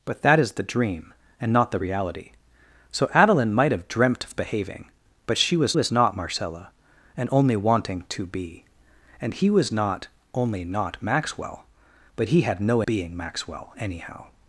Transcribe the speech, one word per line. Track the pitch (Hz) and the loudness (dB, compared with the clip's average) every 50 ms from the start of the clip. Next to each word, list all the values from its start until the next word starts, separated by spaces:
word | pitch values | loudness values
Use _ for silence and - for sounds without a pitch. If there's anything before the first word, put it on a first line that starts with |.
| _ | _
But | - 120 - | -10 -8 0
that | - 143 151 156 | 4 6 6 6
is | 135 110 - | 4 0 -2
the | - 101 | -8 -8
dream | - - 120 123 107 90 80 - - - _ _ _ _ _ | -4 -2 -2 0 0 -4 -8 -12 -18 -20 _ _ _ _ _
and | 123 113 117 | -2 2 2
not | 120 120 - | 2 2 2
the | - | -2
reality. | 92 92 92 95 98 98 87 82 85 - - - _ _ _ _ _ _ _ _ _ _ _ | -4 -4 -2 -2 -4 -4 -4 -6 -10 -14 -18 -20 _ _ _ _ _ _ _ _ _ _ _
So | - - 143 - - | -2 -2 -2 2 6
Adeline | 156 185 208 208 147 117 110 104 | 6 6 6 6 4 4 2 4
might | 113 139 151 | 4 4 2
have | 123 87 87 | 2 -2 -4
dreamt | _ - 113 123 127 123 - - | _ 2 2 4 4 2 -2 -6
of | - - | -8 -6
behaving, | - 90 - - 107 95 - - 87 - - _ _ _ _ _ _ _ | -6 -6 -4 -4 -4 -4 -6 -10 -16 -18 -20 _ _ _ _ _ _ _
but | - - | -4 0
she | - - - 175 | 0 0 2 2
was | 165 147 - | 2 2 2
was | - 160 117 - | 2 0 0 2
not | 113 120 120 107 95 | 4 4 4 4 2
Marcella, | 95 85 80 - - 104 85 82 82 95 - _ _ _ _ _ _ _ _ _ | -4 -8 -6 -6 -6 -6 -8 -8 -12 -16 -20 _ _ _ _ _ _ _ _ _
and | - 123 117 | -8 -4 2
only | 135 139 139 131 117 | 2 4 4 4 2
wanting | 101 98 110 117 110 - - 92 90 87 _ | 2 2 2 2 2 0 -4 -8 -8 -8 _
to | - - 98 | -8 -8 -8
be, | 90 - 95 90 82 87 87 _ _ _ _ _ _ _ _ _ _ - - | -6 -6 -8 -8 -8 -12 -18 _ _ _ _ _ _ _ _ _ _ -14 -8
and | 120 120 - | -6 -6 -2
he | - 185 202 | 2 2 4
was | 208 196 143 - | 4 4 2 2
not | 117 107 107 101 92 - - - _ _ _ _ - | 0 -2 0 -2 -2 -4 -8 -18 _ _ _ _ -4
only | 127 123 117 104 92 87 | -2 -2 0 -2 -4 -6
not | 87 92 107 101 85 - - | -4 -4 -2 -4 -4 -6 -8
Maxwell | - 107 127 156 151 - - - - - - - - _ _ _ _ _ _ _ _ _ _ | -4 -2 -2 -2 -2 -4 -10 -10 -10 -10 -12 -16 -20 _ _ _ _ _ _ _ _ _ _
but | - 113 101 | -4 0 4
he | 156 175 | 4 4
had | 117 113 98 90 | 4 2 -2 0
no | 101 107 120 117 104 | 0 0 2 2 2
being | - 113 101 87 85 87 | 0 -2 -2 -4 -6 -8
Maxwell | 87 85 82 - - - - 80 71 - - - | -10 -10 -8 -10 -10 -10 -10 -12 -14 -14 -16 -12
anyhow. | - 113 98 87 85 - - - - - - _ _ _ | -8 -8 -8 -8 -10 -12 -16 -16 -18 -18 -20 _ _ _